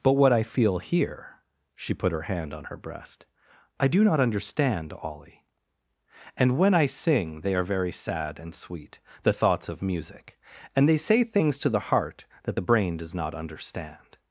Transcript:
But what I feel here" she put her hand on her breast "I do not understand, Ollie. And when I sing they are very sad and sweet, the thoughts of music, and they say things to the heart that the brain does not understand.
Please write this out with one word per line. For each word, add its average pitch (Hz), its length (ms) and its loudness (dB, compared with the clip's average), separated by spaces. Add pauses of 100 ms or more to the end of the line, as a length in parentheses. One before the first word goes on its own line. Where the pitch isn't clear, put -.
But 135 100 6
what 139 200 6
I 113 100 4
feel 104 360 2
here" - 600 -4 (340)
she - 180 -6
put 90 180 0
her 80 120 -4
hand 80 320 -6
on 76 100 -12
her - 120 -12
breast - 500 -14 (520)
"I 139 80 4
do 170 160 4
not 175 160 4
understand, 107 720 -2
Ollie. 76 520 -12 (880)
And 127 220 2
when 196 160 4
I 160 140 4
sing 85 540 0
they 95 120 0
are 92 220 0
very 90 160 0
sad 78 480 -8
and 82 160 -12
sweet, - 440 -14 (220)
the 107 120 2
thoughts 95 360 0
of 78 140 -8
music, 87 560 -6 (360)
and 139 140 4
they 156 80 4
say 226 260 2
things 156 360 0
to 139 100 0
the 107 240 -2
heart 82 320 -2 (200)
that 101 120 -2
the 90 140 -2
brain 98 320 2
does 82 160 -10
not 80 180 -4
understand. 78 840 -12 (120)